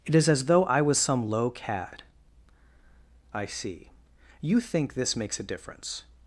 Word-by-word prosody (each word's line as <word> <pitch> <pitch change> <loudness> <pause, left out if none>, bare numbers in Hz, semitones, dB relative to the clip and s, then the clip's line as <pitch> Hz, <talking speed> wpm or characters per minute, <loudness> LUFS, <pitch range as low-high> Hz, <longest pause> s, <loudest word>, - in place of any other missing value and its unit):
It 155 - +1
is 160 0 +7
as 140 -4 +4
though 175 +4 +6
I 145 - +3
was 145 -2 +4
some 125 -6 +2
low 115 +3 0
cad"" 125 - -8 1.3
I - - -4
see. 65 - -9 0.5
You 205 +11 +3
think 170 - -3
this 125 -1 0
makes 105 -3 -4
a - - -7
difference - - -9
140 Hz, 165 wpm, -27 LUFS, 120-160 Hz, 1.3 s, is